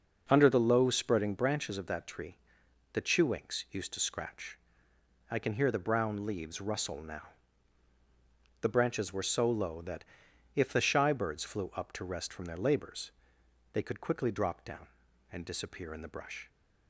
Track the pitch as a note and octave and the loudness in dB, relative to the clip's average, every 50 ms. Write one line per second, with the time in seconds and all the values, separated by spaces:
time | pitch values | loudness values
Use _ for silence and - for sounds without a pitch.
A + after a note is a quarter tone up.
0 | _ _ _ _ _ - C#3 C#3+ C#3+ C3 C3 B2 A#2 A2+ A#2+ B2 C3 B2+ A#2+ - | _ _ _ _ _ 4 8 8 8 8 8 6 6 6 6 6 6 4 2 0
1 | - - A#2+ G#2+ G2+ G#2 G2 F#2+ A#2+ C3+ D3 D3 - - G2+ G2 F2+ E2+ F#2 E2+ | 2 2 2 4 4 0 0 0 0 0 0 -2 -2 -4 -4 -4 -2 -4 -6 -6
2 | - - - - D#2 E2 - _ _ _ _ _ _ _ _ _ _ _ - A2 | -6 -10 -10 -10 -10 -10 -12 _ _ _ _ _ _ _ _ _ _ _ -6 -4
3 | - - - - E3+ C3 G#2 D#2 - - - - - _ - G2 F#2 - - - | 0 2 4 4 4 4 2 -2 -4 -8 -8 -8 -8 _ -8 -8 -8 -6 -4 -4
4 | - - - - - - - - - - - _ _ _ _ _ _ _ _ _ | -4 -2 -2 -6 -8 -8 -10 -14 -14 -14 -14 _ _ _ _ _ _ _ _ _
5 | _ _ _ _ _ _ A#2 A2+ - A2+ G#2 G#2 C#3+ C3+ G#2+ G2 F2 A2 A2 A2+ | _ _ _ _ _ _ -4 -2 0 -2 2 4 2 2 2 2 2 2 2 2
6 | A2+ A2 G#2 G2+ G2+ G#2+ G#2 F2 D#2+ D#2+ E2 - G2 G#2 G#2+ G#2 - - E2 C#2+ | 2 0 -2 -2 -2 -4 -4 -4 -6 -8 -8 -6 -4 -4 -2 -2 -2 -4 -6 -8
7 | D#2+ D#2+ D#2 D2+ - - - _ _ _ _ _ _ _ _ _ _ _ _ _ | -8 -10 -10 -12 -12 -16 -20 _ _ _ _ _ _ _ _ _ _ _ _ _
8 | _ _ _ _ _ _ _ _ _ _ _ _ - A2 G#2 B2 A#2+ A#2+ - - | _ _ _ _ _ _ _ _ _ _ _ _ -4 0 2 2 2 2 0 -4
9 | G#2 F#2 - G2 F#2 - - - A#2+ A#2+ A#2+ G#2+ G2 E2+ D#2+ E2 E2+ F2+ E2+ - | -6 -4 -4 -4 -2 0 0 2 2 2 2 0 0 -2 -4 -6 -6 -8 -8 -8
10 | - _ - - - _ _ _ _ _ _ C#3+ C3 - - B2+ - - - D3 | -10 _ -20 -20 -20 _ _ _ _ _ _ 0 0 2 2 2 2 4 4 4
11 | C#3 D3+ D3+ B2 G#2 E2 D2+ D2+ - - - G#2 F#2+ E2+ - F#2+ F2 - - - | 4 4 2 0 -2 -4 -4 -6 -8 -6 -4 -6 -6 -4 -4 -6 -8 -6 -8 -10
12 | G2 F2+ F2+ E2+ - - - - F2+ F2 E2 E2+ G2+ C3+ D3+ G#2+ - - - - | -8 -6 -6 -6 -6 -8 -10 -10 -8 -8 -6 -2 2 2 2 2 0 -8 -12 -12
13 | - - _ _ _ _ _ _ _ _ _ _ _ _ - A2 F#2+ - G#2 - | -12 -12 _ _ _ _ _ _ _ _ _ _ _ _ -4 -4 -2 -2 -8 -6
14 | - - A#2+ - C3+ A#2+ G2+ G#2 G#2 F2 E2+ - _ - D#2 - D#2+ - _ _ | -2 -4 -2 0 0 -2 0 0 0 0 -2 -6 _ -12 -12 -12 -14 -20 _ _
15 | _ _ _ _ _ _ - F2 E2+ - F2 - - - - - F2+ D#2+ D#2+ D#2+ | _ _ _ _ _ _ -10 -10 -8 -6 -6 -6 -6 -8 -10 -12 -10 -10 -10 -10
16 | D#2+ D#2 - D#2 - - - - - _ _ _ _ _ _ _ _ | -10 -10 -10 -12 -12 -10 -14 -14 -14 _ _ _ _ _ _ _ _